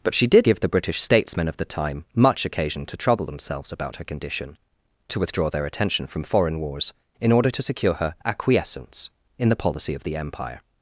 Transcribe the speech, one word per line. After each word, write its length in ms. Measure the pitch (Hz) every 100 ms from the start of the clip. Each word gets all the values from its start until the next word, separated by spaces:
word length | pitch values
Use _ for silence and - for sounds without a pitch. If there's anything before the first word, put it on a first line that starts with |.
But 120 | -
she 120 | - 120
did 200 | 214
give 180 | 165 104
the 80 | 90
British 340 | 92 - -
statesmen 460 | - 113 - - 80
of 100 | -
the 80 | 82
time 400 | - 76 71 -
much 320 | - 131 - 92
occasion 400 | - 76 73 71
to 100 | -
trouble 300 | - 113
themselves 480 | 76 71 - 69 -
about 240 | - 69 -
her 80 |
condition, 520 | - 76 73 - 67 76 _ _ _ _ -
to 120 | 107
withdraw 300 | 92 - 78
their 160 | 76 73
attention 400 | - 104 - 67
from 180 | 80
foreign 360 | 76 104 82 80
wars 320 | 76 71 - - _ _
in 120 | 113
order 180 | 117 127
to 120 | -
secure 320 | - 131 101
her 200 | 82 80 - -
acquiescence 840 | - - 117 - 69 - - - _ _ -
in 100 | 120
the 80 | 113
policy 380 | 87 71 -
of 100 | 69
the 120 | 80 78
Empire. 460 | 76 - 62 60 _ _